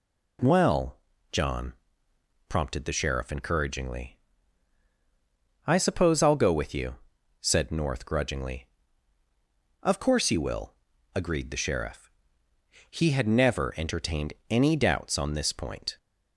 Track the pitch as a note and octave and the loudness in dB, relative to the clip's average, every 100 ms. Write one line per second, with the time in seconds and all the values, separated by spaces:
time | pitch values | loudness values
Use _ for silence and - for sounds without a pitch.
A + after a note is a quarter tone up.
0 | _ _ _ - B2 F3+ D#3+ C#2+ B1+ - | _ _ _ 2 4 6 6 2 -2 -10
1 | _ _ _ - C#2+ B1 B1+ - _ _ | _ _ _ -2 -2 -2 -8 -12 _ _
2 | _ _ _ _ _ F2+ C#2+ D2 C#2 - | _ _ _ _ _ -4 -2 -6 -6 -4
3 | D#2 B1+ - D2 - E2+ C#2+ C#2 C2 B1 | -2 -2 -4 -8 -2 -2 -2 -4 -8 -8
4 | B1 _ _ _ _ _ _ _ _ _ | -12 _ _ _ _ _ _ _ _ _
5 | _ _ _ _ _ _ - F3+ - - | _ _ _ _ _ _ 0 2 2 4
6 | F3 D#3+ D3+ D3 G#2+ D#2 C#2+ C#2+ B1+ B1 | 4 6 4 6 4 2 -2 -4 -6 -10
7 | _ _ _ _ - F#2 D2 D#2+ D2 B1 | _ _ _ _ 0 0 0 -2 -2 -6
8 | - D#2 C#2+ C#2 C2 B1+ _ _ _ _ | -4 -4 -2 -6 -8 -10 _ _ _ _
9 | _ _ _ _ _ _ _ _ - F#3+ | _ _ _ _ _ _ _ _ -2 0
10 | - B3 - F2+ C2+ A1+ G1+ _ _ _ | 2 2 2 0 0 -4 -8 _ _ _
11 | _ G2 E2+ D2+ C2 - - C2 A1+ - | _ -6 -2 -4 -4 -6 -4 -4 -6 -12
12 | _ _ _ _ _ _ _ - _ - | _ _ _ _ _ _ _ -20 _ 0
13 | E3 C3+ G#2+ A2+ B2+ - C2 - D#2+ E2+ | 2 2 2 4 4 2 -4 -4 -6 -4
14 | - D#2 D2 - _ A2+ C#3+ D#3 A2 C#2 | -4 -4 -4 -8 _ 2 2 4 2 2
15 | - - D2 D2+ - - - - - - | -2 -4 -2 -2 -4 -6 -10 -8 -12 -12
16 | _ _ _ | _ _ _